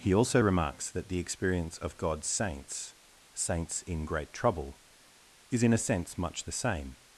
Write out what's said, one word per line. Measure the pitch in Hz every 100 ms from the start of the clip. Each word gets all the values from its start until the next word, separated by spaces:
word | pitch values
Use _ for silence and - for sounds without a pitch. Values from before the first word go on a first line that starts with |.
He | 101
also | 95 127 127
remarks | 107 92 76 - -
that | 90 -
the | 90
experience | 85 - 95 90 82 -
of | 85 -
God's | 87 78 -
saints | - 104 71 - - - - - - -
saints | - - 85 80 -
in | - 80
great | 78 80 73
trouble, | - 120 85 69 - - - - - - - -
is | 123
in | 120
a | 113
sense | - 98 82 -
much | 85 -
the | -
same. | - 127 87 67 64 -